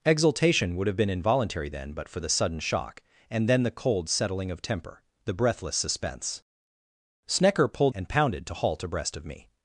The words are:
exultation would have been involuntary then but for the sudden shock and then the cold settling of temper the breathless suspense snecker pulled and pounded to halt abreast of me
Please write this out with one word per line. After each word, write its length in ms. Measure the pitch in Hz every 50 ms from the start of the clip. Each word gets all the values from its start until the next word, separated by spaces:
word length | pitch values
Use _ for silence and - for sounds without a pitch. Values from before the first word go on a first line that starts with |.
| _
exultation 720 | 160 160 151 165 156 143 - 160 170 160 - 107 87 87
would 120 | 90 98
have 80 | 104 95
been 160 | 98 107 101
involuntary 580 | 92 90 85 107 120 135 117 95 - 85 73 71
then 240 | 67 69 67 71 73
but 160 | 80 73 -
for 100 | - 87
the 100 | 80 80
sudden 300 | - - 110 90 82 78
shock 440 | - - - 87 62 60 - - _ _ _ _ _ _
and 180 | 110 113 113
then 140 | 107 127 127
the 100 | 123 113
cold 380 | - - - 135 110 92 85 82
settling 400 | - - 110 98 95 95 95 92
of 120 | 87 -
temper 420 | - - 117 85 - - - _ _ _ _ _ _
the 80 | - 95
breathless 440 | 85 120 120 - - 92 76 -
suspense 640 | - - 78 - - - 80 64 62 - - - - _ _ _ _ _ _ _ _ _ _ _ _ _ _ _ _ _
snecker 440 | - - - 170 196 196 - 147 117
pulled 220 | - - 143 139 -
and 140 | 95 92 -
pounded 360 | - 147 151 135 90 69 71
to 80 | - 85
halt 300 | - - 104 78 - -
abreast 320 | 85 90 82 73 - -
of 100 | 80 73
me 260 | 78 69 50 - _ _ _